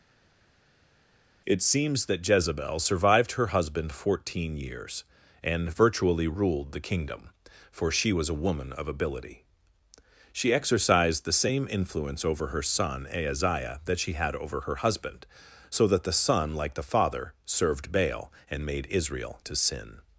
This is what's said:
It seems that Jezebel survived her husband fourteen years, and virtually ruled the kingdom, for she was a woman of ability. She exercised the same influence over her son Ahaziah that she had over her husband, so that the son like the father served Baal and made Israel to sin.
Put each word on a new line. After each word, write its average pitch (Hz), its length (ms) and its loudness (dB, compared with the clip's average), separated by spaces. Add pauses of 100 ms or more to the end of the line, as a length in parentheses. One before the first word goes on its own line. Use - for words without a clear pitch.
(1500)
It 98 140 2
seems 143 460 2
that 87 200 -2
Jezebel 80 520 2
survived 101 540 4
her 120 140 0
husband 80 460 0
fourteen 82 640 -4
years, 62 480 -10 (380)
and 82 280 -2
virtually 87 560 4
ruled 78 460 0
the 85 80 -6
kingdom, 71 480 -6 (420)
for 82 200 0
she 107 220 2
was 82 180 0
a 76 100 -2
woman 73 320 -2
of 76 160 -6
ability. 71 560 -6 (880)
She 120 220 2
exercised 90 720 4
the - 120 2
same 131 300 0
influence 78 560 -4
over 78 220 0
her 73 160 -4
son 67 460 -2
Ahaziah 73 760 -2
that 90 140 0
she - 140 -4
had 73 220 -2
over 73 260 -6
her 71 160 -6
husband, - 500 -4 (420)
so - 180 4
that 95 180 4
the 90 80 0
son 78 420 2
like 76 200 -4
the 71 80 -6
father 69 520 0 (100)
served 76 480 0
Baal 71 400 -2 (160)
and 73 160 -6
made 71 220 -4
Israel 71 580 -4
to 73 100 -10
sin. 55 460 -2 (180)